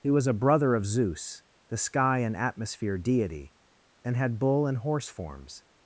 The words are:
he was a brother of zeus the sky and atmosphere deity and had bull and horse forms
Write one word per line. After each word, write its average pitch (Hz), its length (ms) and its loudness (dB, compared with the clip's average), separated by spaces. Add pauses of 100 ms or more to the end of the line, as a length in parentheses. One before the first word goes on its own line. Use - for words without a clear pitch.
he 139 60 0
was 143 160 4
a 127 80 4
brother 135 400 4
of 107 120 2
zeus 104 580 -2 (260)
the 113 80 -4
sky 131 420 0
and 113 160 0
atmosphere 107 640 -4
deity 90 560 -2 (500)
and 123 140 -2
had 120 220 -2
bull 139 260 2
and 131 140 -2
horse 147 300 -4
forms 69 540 -12 (220)